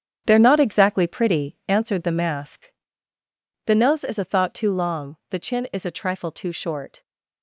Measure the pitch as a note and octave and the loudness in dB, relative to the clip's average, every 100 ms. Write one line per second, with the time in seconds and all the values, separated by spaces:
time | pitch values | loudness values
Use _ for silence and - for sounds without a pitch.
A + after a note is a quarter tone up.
0 | _ _ - A3 A3+ D4 B3+ - G3+ G3 | _ _ 2 6 6 6 2 4 2 2
1 | F3 - A3+ D#3 C#3+ _ - G3 A3+ F#3+ | -2 0 0 0 -2 _ -2 -2 0 -4
2 | E3+ E3 E3+ D3 C#3+ - - _ _ _ | -2 -2 -2 -4 -10 -16 -20 _ _ _
3 | _ _ _ _ _ _ - G#3+ B3 D4+ | _ _ _ _ _ _ 0 2 4 0
4 | - G#3+ F#3 F#3+ F#3 - G#3+ F#3 F3 D#3+ | -4 -6 -2 0 -2 -2 -2 0 -2 -4
5 | C#3+ D#3+ _ F3+ - B3 B3 F#3+ F3+ - | -8 -14 _ -8 -4 -4 -4 -6 -8 -6
6 | F#3 F#3 E3 - F3+ E3+ F3 D3+ C3+ - | -6 -4 -8 -6 -8 -6 -6 -6 -10 -18
7 | _ _ _ _ | _ _ _ _